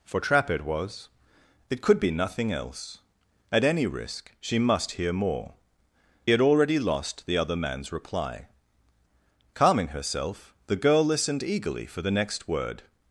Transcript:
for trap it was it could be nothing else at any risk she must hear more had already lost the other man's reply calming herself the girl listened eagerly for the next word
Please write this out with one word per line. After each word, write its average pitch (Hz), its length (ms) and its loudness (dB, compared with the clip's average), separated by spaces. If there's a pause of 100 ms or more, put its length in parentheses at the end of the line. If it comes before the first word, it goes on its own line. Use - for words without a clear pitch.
for - 140 -4
trap 143 300 2
it 78 140 -2
was 78 460 -6 (600)
it 127 120 -6
could 208 180 4
be 98 120 0
nothing 92 400 -2
else 67 480 -8 (520)
at 117 120 4
any 151 220 0
risk 62 540 -8
she - 200 -2
must 113 340 0
hear 87 200 -2
more 90 400 -4 (760)
had 117 100 6
already 147 380 6
lost 78 480 -2
the 87 120 2
other 82 180 0
man's 69 360 -4
reply 78 540 -6 (1080)
calming 139 340 4
herself 73 680 -6 (120)
the 101 100 0
girl 147 280 4
listened 147 380 0
eagerly 78 440 -4
for - 160 -10
the 95 80 0
next 101 380 -2
word 62 340 -4 (280)